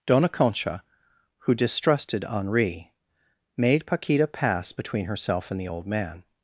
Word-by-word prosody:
Dona 135 +7 +5
Concha, 120 -8 0 0.6
who 125 - +2
distrusted 120 - +2
Henri, 100 -5 -2 0.6
made 130 +6 +3
Paquita 155 -4 +2
pass 110 -11 -1
between - - -5
herself 90 +2 -2
and 95 - -4
the 95 - -6
old 85 +1 -8
man. 95 -5 -5
110 Hz, 130 wpm, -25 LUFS, 95-140 Hz, 0.6 s, Dona